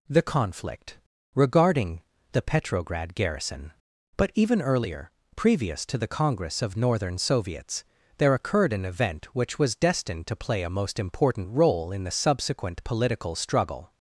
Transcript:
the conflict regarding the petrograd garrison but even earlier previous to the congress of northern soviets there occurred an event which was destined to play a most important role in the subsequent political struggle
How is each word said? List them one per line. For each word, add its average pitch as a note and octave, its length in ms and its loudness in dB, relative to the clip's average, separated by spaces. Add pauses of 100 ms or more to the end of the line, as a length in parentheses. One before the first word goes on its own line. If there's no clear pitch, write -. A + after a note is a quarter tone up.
the D#3 140 4
conflict - 720 -4 (380)
regarding C3+ 640 4 (320)
the - 80 2
petrograd F2 720 -2
garrison D2+ 560 -4 (460)
but G3 180 2
even G#3+ 260 4
earlier A#2 500 0 (260)
previous B2+ 480 2
to - 120 -4
the A2 120 -4
congress G2+ 540 -2
of G#2 140 -4
northern G#2 420 0
soviets F#2 680 -2 (340)
there C#3+ 160 4
occurred F3 380 2
an F#2+ 140 0
event F2 500 -2
which B2 220 -2
was C3+ 180 2
destined F2+ 520 0
to - 80 -4
play G#2 260 -2
a E2+ 80 -2
most G2 280 -2
important G2 540 0
role G2+ 400 4
in G2 120 -4
the F2 80 -4
subsequent - 760 -2
political A2+ 500 -2
struggle E2 560 -2 (160)